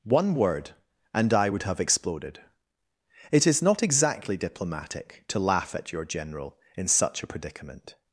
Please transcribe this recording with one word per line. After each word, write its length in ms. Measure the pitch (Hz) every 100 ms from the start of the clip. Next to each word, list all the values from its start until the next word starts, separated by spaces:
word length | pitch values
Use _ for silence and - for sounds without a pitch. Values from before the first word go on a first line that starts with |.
One 300 | 107 135 196
word, 380 | 156 98 76 73 - _ _ _
and 200 | - 113
I 160 | 107 101
would 160 | 98
have 180 | 95 90
exploded. 580 | 87 - 90 80 73 - _ _ _ _ _ _ _ - -
It 140 | 151
is 160 | - -
not 220 | 175 208
exactly 540 | 214 135 147 - - 95
diplomatic 880 | 90 - 90 78 76 - - - -
to 120 | 104
laugh 360 | 95 92 -
at 160 | 80 -
your 140 | 82
General 520 | 80 82 78 76 69 _ _ -
in 100 | 92
such 360 | - 87 -
a 40 | -
predicament. 680 | 82 76 - 73 67 - _ _